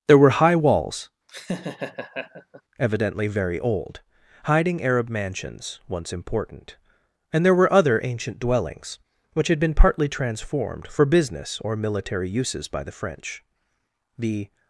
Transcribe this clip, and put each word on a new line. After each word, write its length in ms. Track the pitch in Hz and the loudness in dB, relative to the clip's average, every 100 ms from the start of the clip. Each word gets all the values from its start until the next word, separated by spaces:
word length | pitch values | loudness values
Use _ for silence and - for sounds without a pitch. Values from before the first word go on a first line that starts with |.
| - | 8
There 100 | 143 | 8
were 140 | 139 | 8
high 240 | - 160 | 6 2
walls, 540 | 170 151 90 - - - _ _ - - 175 156 - 135 - - 135 - - _ - _ - | 4 2 2 -2 -10 -14 _ _ -20 -10 -8 -8 -10 -12 -10 -12 -12 -14 -18 _ -20 _ -4
evidently 480 | 123 107 104 95 104 | -2 0 -2 -2 -4
very 320 | 101 92 87 | -2 -2 -2
old, 420 | 120 98 - - _ _ _ _ - | -2 -2 -6 -16 _ _ _ _ 0
hiding 360 | 156 170 175 | 0 0 -2
Arab 280 | 127 123 117 | 0 0 -2
mansions 720 | 110 98 98 - 55 - - - | -4 -6 -8 -12 -14 -16 -18 -10
once 240 | 87 85 | -8 -8
important, 680 | 87 - 113 - 71 - - _ _ _ _ _ | -10 -4 -4 -4 -12 -20 -20 _ _ _ _ _
and 140 | 160 180 | 0 4
there 100 | 180 | 4
were 160 | 180 | 6
other 300 | 190 147 113 | 4 4 0
ancient 360 | 127 117 - 101 | -2 -6 -8 -6
dwellings, 580 | 120 123 80 - - - _ _ _ | 0 0 -2 -10 -16 -18 _ _ _
which 160 | 165 151 | -4 0
had 100 | 156 | 0
been 160 | 160 151 | 2 8
partly 320 | 185 - 143 | 6 6 -4
transformed 800 | - 127 110 - 147 104 80 - | -2 -6 -6 -6 -6 -6 -8 -8
for 180 | - 143 | 2 4
business 540 | 175 139 76 - - | 4 2 -6 -10 -10
or 140 | 104 110 | -6 -4
military 540 | 107 101 - 98 92 | -2 -4 -4 -4 -2
uses 380 | 107 127 76 76 | -2 -4 -6 -8
by 160 | 73 | -8
the 120 | 69 - | -8 -10
French. 480 | 101 71 - - _ _ _ _ _ _ _ - | -10 -10 -14 -14 _ _ _ _ _ _ _ -6
The 320 | 113 107 98 _ | -4 -4 -8 _